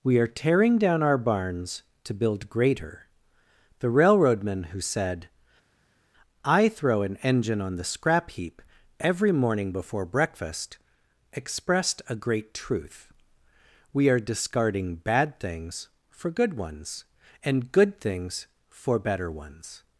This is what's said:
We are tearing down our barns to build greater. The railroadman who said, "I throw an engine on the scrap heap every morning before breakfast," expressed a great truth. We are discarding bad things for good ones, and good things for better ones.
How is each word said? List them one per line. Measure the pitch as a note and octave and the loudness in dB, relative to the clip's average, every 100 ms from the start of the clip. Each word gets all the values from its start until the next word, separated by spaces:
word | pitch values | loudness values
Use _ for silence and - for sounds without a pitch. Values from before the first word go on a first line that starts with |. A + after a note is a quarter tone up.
We | C3 B2 | 4 4
are | A#2 | 2
tearing | - D3+ F3 A#3 A#3 | 0 2 4 4 4
down | G3+ E3 | 4 2
our | D3+ C#3 | 4 2
barns | A#2 G2+ F#2 F2+ F2+ - _ _ | 2 0 -2 -4 -8 -12 _ _
to | - | -12
build | G2+ A2+ G#2 - | -2 0 -2 -4
greater. | A2+ C3 C3+ D#2 - - _ _ _ _ _ _ _ | 2 2 2 -6 -16 -20 _ _ _ _ _ _ _
The | B2 | 2
railroadman | B2 F3 G#3 C#3+ A2 G#2 F#2+ E2 | 6 8 8 6 4 0 -4 -6
who | F#2+ | -8
said, | - A2+ F#2+ F2 E2 _ _ _ _ _ _ _ _ _ _ _ C#3 | -6 -2 -2 -4 -10 _ _ _ _ _ _ _ _ _ _ _ 2
"I | F3 A3 | 4 4
throw | A3 C#3+ G#2+ | 2 0 2
an | G2 G2 | 0 -2
engine | C3 B2+ A2 G#2+ | 0 2 0 -2
on | F#2+ F2+ | -4 -6
the | |
scrap | F2+ - D#3+ E3+ E3+ | -6 -2 2 2 0
heap | - E2+ - - _ _ _ | -12 -12 -12 -20 _ _ _
every | E3 F3+ G#3+ | -2 2 2
morning | D#3 B2 G#2 G2 | 2 2 0 -2
before | F#2 - G#2+ F2 | -6 -6 -6 -2
breakfast," | A#2+ E3 - E2 D#2+ - - _ _ _ _ _ | 0 -2 -2 -10 -8 -14 -16 _ _ _ _ _
expressed | - - - - F3+ F#3 - - | -14 -10 -8 -2 0 0 -6 -8
a | A2+ | -6
great | A#2+ A2 G#2+ | -2 -2 -4
truth. | - - G#2+ D2 - - _ _ _ _ _ _ _ _ | -16 -4 -4 -4 -20 -20 _ _ _ _ _ _ _ _
We | C#3 C#3 | 2 4
are | B2+ | 4
discarding | G#2+ A2 - B2+ A2+ G2 F#2 E2 | 0 -6 -2 0 0 0 -4 -6
bad | - A#2+ D3+ - | 0 0 0 -4
things | F#2+ E2 E2 - - _ _ | -8 -8 -10 -12 -16 _ _
for | - E3+ | -10 -6
good | E3 A#3+ | -2 -2
ones, | C3 E2 D2+ D#2 - - _ _ _ | -2 -8 -10 -14 -16 -18 _ _ _
and | C#3+ C3+ B2 | -2 -2 2
good | F#3 G3+ G3+ | 4 4 2
things | A2 F#2 F2+ - - _ _ | -6 -6 -8 -10 -14 _ _
for | - - A#2 | -8 -2 0
better | G#2 F#2+ F2 | 0 -2 -4
ones. | D#2 D2 D2+ - - _ | -8 -14 -18 -20 -20 _